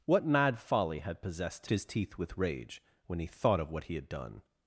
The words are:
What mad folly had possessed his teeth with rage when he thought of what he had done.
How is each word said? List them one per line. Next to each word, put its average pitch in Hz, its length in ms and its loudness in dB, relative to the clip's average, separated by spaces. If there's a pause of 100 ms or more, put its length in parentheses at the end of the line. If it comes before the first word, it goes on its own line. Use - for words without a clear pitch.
What 170 200 4
mad 143 320 4
folly 87 420 0
had 80 220 -8
possessed 87 480 -6
his 104 160 2
teeth - 320 -4
with - 200 -6
rage 73 460 -4 (220)
when 87 140 -6
he 82 80 -6
thought 104 320 2
of 76 100 -4
what 80 160 -6
he 85 100 -8
had 69 140 -8
done. 60 320 -10 (260)